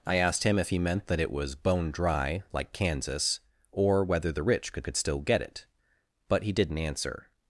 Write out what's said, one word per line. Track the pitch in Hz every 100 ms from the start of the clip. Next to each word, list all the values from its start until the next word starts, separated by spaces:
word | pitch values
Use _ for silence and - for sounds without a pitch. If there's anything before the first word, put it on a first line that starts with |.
I | -
asked | 90 90 -
him | 113 101
if | 85
he | 92
meant | 87 92 -
that | 85
it | 80
was | 71 71
"bone | 69 95 90 82
dry" | 73 87 76 69 90 -
like | 69 67
Kansas, | - 92 71 65 71 - - _ _ _
or | - 98 98
whether | 92 85 82
the | 76
rich | 87 110 -
could | 76
could | - -
still | - 71
get | 71 113
it? | - - - _ _ _ _ _ _
But | 95
he | 107
didn't | 98 82 76
answer. | 80 71 - - - _